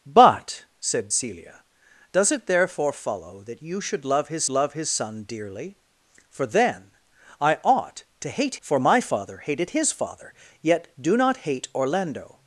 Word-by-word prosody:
"But," 200 - +7
said 460 0 -1
Celia, - - -3 0.5
"does 195 +9 +5
it 290 -8 -3
therefore 175 -5 +1
follow 95 +4 -9
that 115 +5 -14
you 180 +6 -7
should 140 -5 -5
love 145 +2 0
his 160 -1 -1
love 140 +2 0
his 160 -1 -3
son 110 -4 -3
dearly?. 105 - -11 0.5
For - - -4
then - - +1 0.5
I - - +3
ought - - +1 0.2
to - - -7
hate 265 -2 -2
for 145 -3 0
my 245 - +5
father 100 - -5
hated 150 - -4
his 310 -1 +2
father; - - -9 0.3
yet 170 +1 +1
do 165 - +2
not 260 0 +3
hate 145 - -5
Orlando." 145 +5 -3
155 Hz, 160 wpm, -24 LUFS, 135-195 Hz, 0.5 s, But